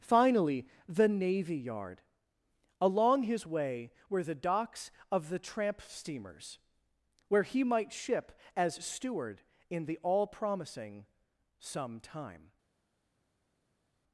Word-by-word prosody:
finally, 215 Hz, -, +6 dB, 0.2 s
the 215 Hz, +5 st, +6 dB
Navy 185 Hz, -4 st, +1 dB
Yard. 105 Hz, -9 st, -8 dB, 0.8 s
Along 220 Hz, +8 st, +6 dB
his 225 Hz, -6 st, -2 dB
way 130 Hz, -7 st, -3 dB
were 190 Hz, -3 st, 0 dB
the 165 Hz, 0 st, -4 dB
docks 185 Hz, -, -1 dB, 0.2 s
of 180 Hz, -5 st, 0 dB
the 180 Hz, -, -2 dB
tramp 205 Hz, +1 st, -3 dB
steamers 140 Hz, -, -11 dB, 0.7 s
where 205 Hz, -1 st, +6 dB
he 260 Hz, +7 st, +1 dB
might 235 Hz, -5 st, +2 dB
ship -, -, -2 dB, 0.2 s
as 175 Hz, -1 st, +1 dB
steward 175 Hz, -, -5 dB, 0.3 s
in 170 Hz, -3 st, -4 dB
the 160 Hz, +1 st, -4 dB
all 190 Hz, +3 st, +3 dB
promising 155 Hz, -, -6 dB, 0.6 s
Sometime. 115 Hz, -, -9 dB
180 Hz, 105 wpm, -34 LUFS, 135-205 Hz, 0.8 s, finally